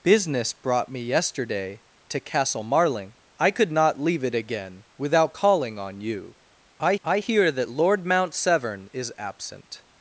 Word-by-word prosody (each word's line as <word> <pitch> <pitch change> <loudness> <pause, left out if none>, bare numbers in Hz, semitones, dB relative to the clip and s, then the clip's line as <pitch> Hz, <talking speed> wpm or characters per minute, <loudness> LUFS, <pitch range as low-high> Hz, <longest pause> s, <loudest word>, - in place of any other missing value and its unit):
"Business 155 - +3
brought 125 -2 -1
me 130 -1 -8
yesterday 120 - -2 0.3
to - - -3
Castle 135 -5 -1
Marling. 115 - +1 0.2
I - - +4
could 215 -4 +2
not 155 -2 +3
leave 165 0 0
it 125 -2 -1
again 105 -4 -6
without 155 +3 +3
calling 185 - +2
on 100 0 -10
you. 110 -1 -7 0.4
I 195 - +3
I 200 - +2
hear 210 -5 +3
that 130 -4 -3
Lord 175 - +2
Mount 185 -3 +2
Severn 115 - 0
is 125 -2 -6
absent." - - -10
130 Hz, 155 wpm, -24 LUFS, 115-170 Hz, 0.4 s, I